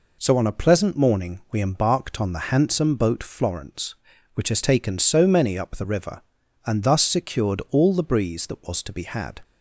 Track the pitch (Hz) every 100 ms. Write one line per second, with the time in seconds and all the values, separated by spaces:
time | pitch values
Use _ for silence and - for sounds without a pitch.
0 | _ _ - 127 110 - - 175 202 139
1 | 135 101 87 87 _ 110 98 92 107 131
2 | - - 98 85 - 131 151 - 156 127
3 | 113 113 - - 113 87 67 - - -
4 | _ _ _ - - 110 - 131 - 92
5 | - 156 185 185 120 92 90 - 95 104
6 | - - _ _ _ _ - 110 110 160
7 | - - - - 104 98 - 139 180 180
8 | 160 117 92 82 - 87 - 87 - 90
9 | 87 117 71 - - _